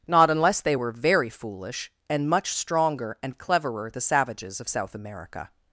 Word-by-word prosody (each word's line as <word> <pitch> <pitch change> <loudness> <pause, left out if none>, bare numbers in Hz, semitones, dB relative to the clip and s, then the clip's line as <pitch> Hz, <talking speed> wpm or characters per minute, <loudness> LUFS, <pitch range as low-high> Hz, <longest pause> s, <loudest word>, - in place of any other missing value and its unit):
Not 165 -1 +7
unless 165 +5 +3
they 150 - +1
were 120 -3 -2
very 115 0 +3
foolish. 100 -4 -9 0.2
And 145 -1 0
much 175 +4 +1
stronger 155 -9 -1
and 135 0 -8
cleverer 130 - -1
the 125 - -10
savages 120 -8 0
of - - -13
South - - -4
America. 105 -5 -12
130 Hz, 170 wpm, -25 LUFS, 110-155 Hz, 0.2 s, Not